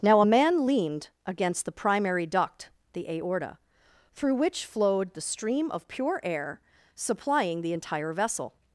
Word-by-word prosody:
Now 215 0 +9
a 210 - +8
man 275 +8 +6
leaned 170 - 0 0.2
against 185 -1 -1
the - - -6
primary 195 -5 +1
duct 185 +2 -1 0.2
the 175 -1 -8
aorta 180 +3 -4 0.6
through 275 -2 +1
which 335 +6 0
flowed 195 -3 +1
the 155 - -11
stream 265 - -1
of - - -7
pure 300 +8 -2
air - - -4 0.3
supplying 275 - 0
the 170 0 -2
entire 160 -2 -4
vessel. 210 +7 -2
200 Hz, 150 wpm, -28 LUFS, 170-265 Hz, 0.6 s, Now